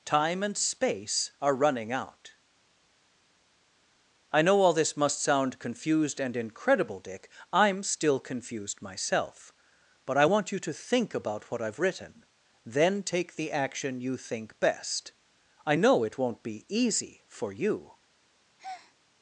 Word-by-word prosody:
Time 160 +6 +2
and 205 -1 -2
space 115 - 0
are 140 0 +3
running 125 -5 +1
out. 130 0 -7 2.0
I 150 - +7
know 195 +4 +6
all 180 -3 +7
this 160 -1 +1
must 145 0 +1
sound 135 -3 +2
confused 150 +4 -1
and 130 -3 -3
incredible, 120 - 0
Dick; - - -14 0.2
I'm 200 -1 +5
still 150 -8 +2
confused 115 -6 -8
myself. - - -3 0.6
But 130 - -1
I 145 - +8
want 205 +6 +3
you 190 - -3
to 170 -4 -6
think 245 - -1
about 105 0 -6
what 120 -1 -4
I've 110 +5 -6
written, 185 0 -3 0.4
then 165 - +2
take 175 -1 -3
the 155 -1 -5
action 135 -2 -3
you 130 +1 -4
think 110 -3 -9
best. - - 0 0.6
I - - +4
know - - +6
it 110 - -5
won't 120 -5 -3
be 110 -3 -10
easy 220 0 0
for - - -8
you. - - -3
145 Hz, 140 wpm, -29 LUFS, 125-185 Hz, 2.0 s, I